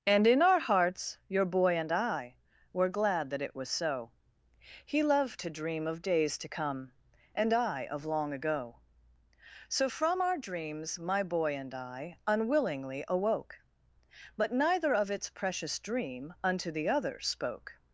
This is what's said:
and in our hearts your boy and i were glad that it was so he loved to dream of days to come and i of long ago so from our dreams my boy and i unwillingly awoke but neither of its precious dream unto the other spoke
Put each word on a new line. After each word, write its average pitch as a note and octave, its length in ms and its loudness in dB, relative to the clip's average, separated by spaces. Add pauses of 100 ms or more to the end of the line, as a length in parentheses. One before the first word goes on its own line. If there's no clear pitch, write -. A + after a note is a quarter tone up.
and G3+ 180 6
in B3+ 160 8
our F#4 180 6
hearts F#3 680 0
your F#3+ 180 2
boy F3+ 320 4
and D#3+ 140 -2
i E3 440 -2 (380)
were F#3 160 2
glad F#3 400 0
that C#3 140 -2
it - 100 -6
was C3 160 -6
so C3 400 -2 (760)
he D4+ 200 0
loved C#4+ 380 2
to E3+ 100 -4
dream D#3 340 -4
of E3 160 -4
days D#3+ 380 2
to D#3 100 -10
come C3+ 440 -4 (420)
and A3 180 2
i G3 320 0
of C#3+ 180 -6
long D#3 300 -2
ago C3+ 460 -4 (920)
so C4+ 200 0
from F4 340 0
our F4+ 160 0
dreams D#3+ 600 -6
my F#3 240 0
boy E3 320 0
and C3+ 200 -8
i C3 420 -10 (100)
unwillingly G#3+ 840 0
awoke F#3+ 520 0 (800)
but A3 160 0
neither D#4 400 2
of G3+ 160 2
its G3+ 180 -4
precious - 500 -6
dream C3+ 640 -6
unto F#3 300 0
the D#3 160 -2
other A3+ 320 -2
spoke - 560 -6 (180)